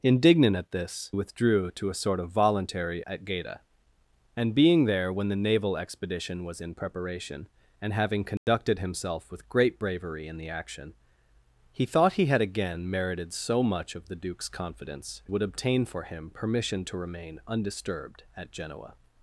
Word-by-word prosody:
Indignant 130 - +8
at 90 - -6
this, 90 -1 -5
withdrew 100 -1 +2
to 100 - -4
a 95 - -6
sort 95 -3 0
of 85 -1 -6
voluntary 90 -4 +1
at 95 0 -8
Gaeta, 95 -4 -5 0.8
and 115 -2 0
being 160 +3 +8
there 95 -5 +2
when 100 +2 -1
the 100 - 0
naval 105 -1 +2
expedition 90 0 -6
was 85 -1 -9
in 85 0 -9
preparation, 90 -1 -7 0.3
and 105 0 -3
having 105 -1 +1
conducted 115 0 +1
himself 90 -3 -5
with 90 - -14
great 125 0 +4
bravery 90 -6 -5
in 80 - -11
the 80 0 -10
action, 80 0 -9 0.8
he 130 - 0
thought 165 +8 +5
he 190 - +4
had 135 -4 +5
again 95 -4 -2
merited 90 -2 -3
so 120 +6 +1
much 90 -9 -1
of 85 +1 -14
the 95 - -8
duke's 90 0 -6
confidence - - -9
would 100 +2 0
obtain 125 +6 +1
for 90 -7 -8
him 80 -1 -12
permission 110 -4 -1
to 90 - -7
remain 85 -2 -9
undisturbed 110 -3 -5
at - - -12
Genoa. - - -11
95 Hz, 165 wpm, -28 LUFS, 90-110 Hz, 0.8 s, Indignant